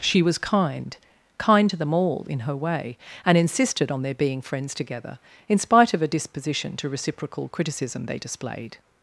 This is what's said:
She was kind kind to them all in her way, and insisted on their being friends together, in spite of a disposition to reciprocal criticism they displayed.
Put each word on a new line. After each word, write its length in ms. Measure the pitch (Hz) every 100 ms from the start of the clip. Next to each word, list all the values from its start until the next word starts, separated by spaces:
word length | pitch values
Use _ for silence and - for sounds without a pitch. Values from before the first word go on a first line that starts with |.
She 200 | - 175
was 160 | 170 165
kind 580 | - 202 165 127 131 - _ _ _ -
kind 320 | - 208 208
to 80 |
them 180 | 170 147
all 320 | 165 185 135 -
in 180 | 139 120
her 80 |
way, 420 | 139 160 160 - 120 - -
and 120 | 185 170
insisted 540 | 170 - 262 - 143
on 120 | 135
their 120 | 135
being 260 | 127 143 131
friends 320 | - 135 139
together, 460 | - 127 120 - 127 _ - -
in 100 | 208
spite 340 | - 233 233
of 100 | 170
a 40 | 156
disposition 720 | 160 - - 151 143 147 131
to 120 | 143
reciprocal 600 | 139 - - 147 - 139
criticism 560 | - 156 - 127 123
they 140 | - 127
displayed. 580 | - - 123 110 113 - _ _